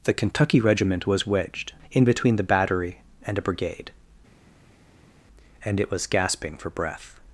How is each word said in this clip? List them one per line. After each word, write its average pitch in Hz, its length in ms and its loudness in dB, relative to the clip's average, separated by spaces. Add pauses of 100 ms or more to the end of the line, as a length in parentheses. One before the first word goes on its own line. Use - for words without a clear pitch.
The 107 100 0
Kentucky - 460 2
regiment 101 460 2
was 98 220 0
wedged - 460 -4 (180)
in 135 120 4
between 117 340 2
the 101 60 -2
battery 92 560 0 (260)
and 101 120 -4
a 98 40 -2
brigade, - 500 -6 (1700)
and 101 160 -2
it - 120 -2
was 90 160 -4
gasping 92 500 -2
for - 120 -10
breath. - 500 -8 (140)